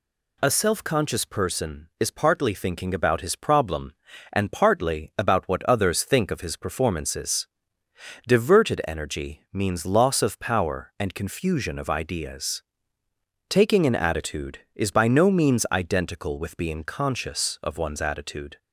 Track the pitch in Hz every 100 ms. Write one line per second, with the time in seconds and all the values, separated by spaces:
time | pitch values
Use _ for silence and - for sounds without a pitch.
0 | _ _ _ _ 139 - 214 220 - 156
1 | 151 113 - - 90 - 82 73 80 _
2 | 110 - 151 170 123 95 98 85 92 90
3 | 82 82 87 - - 147 110 76 67 _
4 | _ - - - 101 - 208 190 82 78
5 | 78 - 101 92 - 90 - 120 92 82
6 | - 135 92 - 85 - 92 - 127 82
7 | 71 - 71 - - _ _ _ _ _
8 | - - - 120 123 202 220 87 - 80
9 | 76 85 71 76 _ 98 98 87 92 104
10 | 131 - 117 - - 113 82 65 - _
11 | 98 - 98 - 180 165 90 71 71 78
12 | 78 87 69 67 - - _ _ _ _
13 | _ _ _ _ _ 190 208 202 147 113
14 | 85 80 - 78 69 - _ - 104 113
15 | 117 135 190 190 147 120 - 92 87 92
16 | 85 85 85 71 80 - 82 78 78 -
17 | 139 127 - - - - 80 80 78 76
18 | 78 73 - 76 73 - _